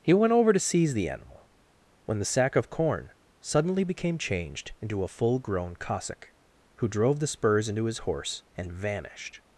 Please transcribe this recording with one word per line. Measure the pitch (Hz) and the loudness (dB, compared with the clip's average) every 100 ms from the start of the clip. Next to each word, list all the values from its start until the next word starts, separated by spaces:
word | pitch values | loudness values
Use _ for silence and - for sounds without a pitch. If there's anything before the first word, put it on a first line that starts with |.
He | - | 6
went | 190 226 | 6 6
over | 233 220 | 6 6
to | 190 | 4
seize | - 175 165 | 2 2 2
the | 117 80 | 2 -2
animal, | 60 - - _ _ _ _ _ _ | -4 -12 -20 _ _ _ _ _ _
when | - 107 | -4 -2
the | |
sack | 101 131 131 | 0 2 4
of | - - | 2 0
corn | - 160 92 64 _ _ _ | -2 0 0 -6 _ _ _
suddenly | - 151 160 190 | 0 0 2 0
became | 185 180 175 165 | -2 -2 -4 -4
changed | - 92 80 71 - - | -2 -4 -4 -10 -14 -12
into | 107 104 | -6 -4
a | |
full | 87 - 117 127 | -4 0 0 0
grown | 123 92 87 | 0 -4 -4
Cossack, | 87 - 101 - - - _ _ _ _ - | -10 -6 -6 -6 -12 -16 _ _ _ _ -6
who | 117 | -4
drove | 104 120 147 | 2 2 2
the | 151 | -4
spurs | - 110 107 110 | 0 2 2 0
into | 107 | -4
his | 113 110 | -4 -4
horse | - 71 - - _ | -6 -6 -6 -10 _
and | - 90 | -12 -12
vanished! | 87 104 101 76 - - - _ | -8 -6 -6 -10 -14 -16 -18 _